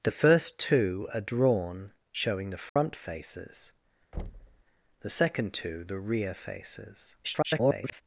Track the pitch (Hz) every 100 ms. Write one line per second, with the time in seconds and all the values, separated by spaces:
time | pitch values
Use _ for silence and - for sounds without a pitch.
0 | - - 151 165 - - - 139 98 95
1 | 107 113 101 120 131 107 87 90 98 _
2 | _ - 117 98 98 90 - 143 156 -
3 | - 82 - - - - - _ _ _
4 | _ - - - - _ _ _ _ _
5 | 101 - 165 - 104 - 87 82 87 98
6 | 101 113 98 92 - 95 - - 98 101
7 | - - - - - 156 127 98 - -